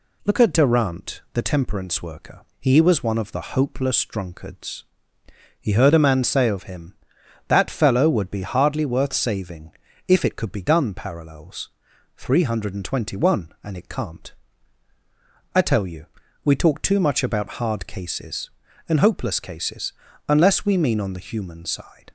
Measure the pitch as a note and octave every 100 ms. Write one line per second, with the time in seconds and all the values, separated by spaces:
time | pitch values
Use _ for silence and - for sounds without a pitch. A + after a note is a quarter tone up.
0 | _ _ - G3+ A3+ D#3 C#3 A#2+ G2+ E2+
1 | - - _ - - C#3+ B2+ G2+ F#2 -
2 | E2+ D2 - - _ _ C3 C3+ E3 E3+
3 | A#2 A2+ G#2+ F2+ - - C#3 - C3 -
4 | - A2 F#2 - F#2 F2 - - _ _
5 | _ _ - - _ _ - G#2 C3+ D#3+
6 | D3 C3 B2 C#3 A#2+ G2 - F2+ E2 -
7 | _ _ _ _ _ C#3 - - D3 A#2+
8 | D#3 B2 F#2+ G2+ F#2 B2+ D3 C#3+ D3 B2
9 | C#3 - A#2+ G2 F2+ E2 D#2 _ _ _
10 | - F#3 B2+ - G2+ G2+ F2+ E3 B2 F2+
11 | G2 E2+ D#2+ D#2 E2 - - _ _ _
12 | _ _ - D3 C3+ A#2 G2+ G2 F#2+ C3+
13 | G#2+ F#2+ E3+ C#3 E2 _ G2+ F#2 - -
14 | F2 E2 - - _ _ _ _ _ _
15 | _ _ _ _ _ F3+ - B2 F#2+ D#2+
16 | D#2 _ _ _ D3 C#3 E3+ C#3+ - G3
17 | E3 - A#2+ G#2+ G#2 - A#2 G#2+ - -
18 | F2+ - D#2+ - - _ _ _ - D#3
19 | G#3 - A2+ - - D#2+ - - - _
20 | - - - D3+ F3+ - G3+ F#3+ C#3+ A2
21 | G2 F2+ - A2 F#2 E2 E2 - - -
22 | -